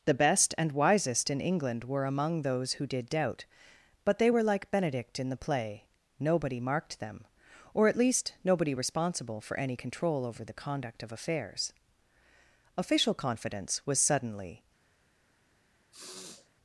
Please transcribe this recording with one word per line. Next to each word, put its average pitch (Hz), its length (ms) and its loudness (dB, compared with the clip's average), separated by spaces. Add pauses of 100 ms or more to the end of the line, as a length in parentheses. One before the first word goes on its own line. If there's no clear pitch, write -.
The 151 100 4
best 147 420 4
and 160 140 0
wisest 143 580 2
in 139 120 -2
England 135 420 0
were 135 220 -2
among 143 360 -2
those 131 320 0
who 143 140 -4
did 127 220 -4
doubt, 147 360 -2 (580)
but 202 140 2
they 233 140 6
were 233 140 4
like 202 260 0
Benedict 143 500 0
in 131 100 -2
the 131 60 -2
play 110 500 -2 (360)
nobody 143 380 2
marked 131 400 -4
them, 110 260 -10 (460)
or 214 160 6
at - 80 4
least 247 380 2 (100)
nobody 170 300 4
responsible 127 680 -2
for - 160 -6
any 127 200 -2
control 131 500 -2
over 113 200 -6
the 107 80 -12
conduct 139 500 -6
of 110 100 -10
affairs. 127 640 -4 (1000)
Official 202 400 2
confidence - 720 -4
was 143 120 0
suddenly 107 680 -2 (2000)